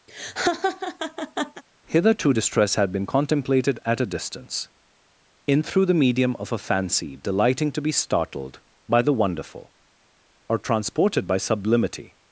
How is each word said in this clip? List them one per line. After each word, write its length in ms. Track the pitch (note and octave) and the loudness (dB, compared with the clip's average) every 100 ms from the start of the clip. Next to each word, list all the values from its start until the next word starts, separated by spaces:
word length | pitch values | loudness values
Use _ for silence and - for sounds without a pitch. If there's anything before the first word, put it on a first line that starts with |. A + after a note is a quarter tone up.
| _ - - - F4+ E4+ F#4+ F#4 F#4 - D#4+ - D#4 - C#4+ - _ _ | _ -16 -12 -2 -2 0 -4 -4 -12 -8 -10 -10 -10 -6 -8 -10 _ _
Hitherto 480 | - D#3+ G3 A3 D3 | 0 2 4 2 2
distress 460 | A#2+ - - G#2 - | 2 2 2 2 2
had 140 | G2 | 0
been 140 | F#2+ | 0
contemplated 760 | G2 C3+ C#3+ D3+ C3+ C3 B2+ B2 | 0 0 2 0 2 2 2 -2
at 160 | - A#2 | -2 -2
a 60 | A#2 | -2
distance, 600 | F2 - - B2+ - - _ _ _ _ _ _ _ - | -4 -8 -12 -10 -10 -10 _ _ _ _ _ _ _ 0
in 140 | C#3+ | 0
through 240 | D3+ F#3+ F#3 | 2 2 2
the 80 | |
medium 420 | F3 C3 B2 B2+ A#2+ | 4 4 2 0 -2
of 140 | G#2+ | -4
a 60 | A2 | -6
fancy 580 | - G2 F#2+ - D2+ C2+ | 0 -2 0 -4 -4 -6
delighting 560 | G2+ F#2+ A#2 C3 D3+ | -2 2 2 2 -2
to 100 | D3 | -2
be 100 | D3 | -4
startled 680 | - - F#2 D#2+ - C2+ - _ _ - | -4 0 0 0 -6 -10 -14 _ _ 0
by 140 | A#2 | 2
the 100 | B2 | 2
wonderful, 600 | B2 G2 E2+ - - - _ _ _ _ _ _ _ - | 2 0 -2 -8 -16 -20 _ _ _ _ _ _ _ -4
or 100 | A2+ | -4
transported 680 | - A2+ G#2+ - G3 C#3 F#2+ | 0 -2 0 0 0 0 -2
by 120 | F#2+ | -2
sublimity. 800 | - G#2+ G2+ A#2 G2+ - G#2+ _ _ | 0 -2 2 2 2 -4 -16 _ _